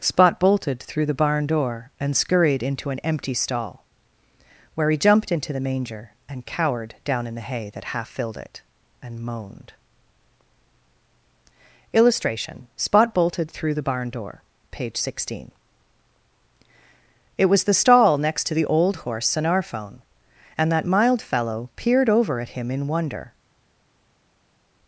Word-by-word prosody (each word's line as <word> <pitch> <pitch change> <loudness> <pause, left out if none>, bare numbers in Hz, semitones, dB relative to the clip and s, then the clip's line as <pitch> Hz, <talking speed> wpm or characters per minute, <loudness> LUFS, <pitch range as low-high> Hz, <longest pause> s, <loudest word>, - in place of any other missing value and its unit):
Spot 180 -1 +5
bolted 180 -10 +2
through 155 0 -3
the 150 - -1
barn 150 +1 +1
door 130 -5 -2
and 140 0 -1
scurried 160 -8 +3
into 135 +2 -4
an 135 - -4
empty 155 -5 -3
stall, 120 -2 -3 0.9
where 155 -1 0
he 155 - +2
jumped 205 +5 +4
into 165 -2 -2
the 135 - -4
manger 125 -5 -6
and 130 -3 -11
cowered 120 -9 -3
down 125 -4 -2
in 115 - -9
the 115 - -8
hay 115 -4 -7
that 100 - -10
half 115 0 -6
filled 110 -2 -6
it, - - -14 0.4
and 115 -2 -11
moaned. 115 -4 -10 2.2
Illustration: 225 - +2
Spot 220 +2 +4
Bolted 170 -2 0
Through 155 -1 -3
the 150 - -3
Barn 125 -3 -3
Door. 115 -5 -10 0.3
(Page - - -7
sixteen) - - -5 1.9
It 190 - +4
was 190 0 +4
the 205 - +3
stall 245 -7 +7
next 155 +2 -1
to 160 - -2
the 160 0 +2
old 175 +5 +2
horse 120 -6 -1
Sonarphone. 155 - -2 0.6
And 160 +1 +1
that 160 +1 0
mild 220 +6 +3
fellow 115 +1 -3
peered 250 +1 +2
over 215 - +3
at 120 - -7
him 125 -1 -6
in 140 +2 -3
wonder. 160 -1 -4
145 Hz, 140 wpm, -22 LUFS, 120-175 Hz, 2.2 s, stall